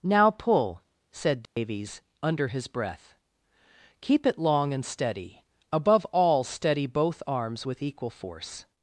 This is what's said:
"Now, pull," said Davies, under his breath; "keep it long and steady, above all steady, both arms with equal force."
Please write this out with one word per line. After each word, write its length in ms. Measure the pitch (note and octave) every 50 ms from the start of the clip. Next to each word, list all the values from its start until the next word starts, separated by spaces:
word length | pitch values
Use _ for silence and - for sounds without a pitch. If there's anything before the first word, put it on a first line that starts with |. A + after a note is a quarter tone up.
| -
"Now, 280 | F#3 G3+ G#3 G#3 G#3+
pull," 500 | G#3 - - A#3 A3 D#3 A#2 F#2+ E2 - _ _ _ _ _ _
said 300 | _ - - E3 C#3 B2
Davies, 580 | A2+ _ _ A#2+ A2+ A2 A2 G2+ G#2 G#2+ - - _ _ _ _
under 260 | - D#3 E3 D3 C#3+
his 200 | A2+ A#2 C3+ A#2+
breath; 480 | - - B2 A2 F#2+ E2 - _ - _ _ _ _ _ _ _ _ _ _ _ _ _ _ - _ _ _
"keep 260 | - - C#4 D4 -
it 120 | C4+ -
long 340 | - E3 D#3+ D3+ C#3+ C#3+ C#3+
and 140 | C#3 C3+ B2+
steady, 580 | - - - C#3+ A#2 G2+ G2 F2+ F2+ - _ _ _ _ _ _ _ -
above 320 | D#3 C#3+ G#3 G#3+ G#3+ -
all 360 | - - F3+ F3+ E3+ D#3 C3+
steady, 440 | B2 - - - - D#3+ D3 C#3+ C#3+
both 360 | C3 - D3+ D#3 E3+ E3 - -
arms 380 | - C#3 B2+ A#2 A2+ A#2 A#2 -
with 180 | C3+ B2+ _
equal 280 | C#3+ C#3+ - - B2+ A#2
force." 540 | - - - F#2 E2+ D#2+ - - - - - _ _ _